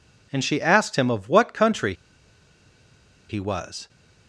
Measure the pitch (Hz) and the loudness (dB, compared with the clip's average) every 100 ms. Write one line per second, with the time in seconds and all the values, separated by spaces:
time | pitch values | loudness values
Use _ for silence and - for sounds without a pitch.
0 | _ _ _ 139 - 147 151 208 - - | _ _ _ -4 -2 -2 4 2 2 -2
1 | 127 113 98 180 240 - 220 214 104 95 | 0 -2 2 2 2 2 0 2 -4 -6
2 | _ _ _ _ _ _ _ _ _ _ | _ _ _ _ _ _ _ _ _ _
3 | _ _ - 107 95 92 - - - _ | _ _ -10 -8 -4 -6 -8 -14 -16 _
4 | _ _ | _ _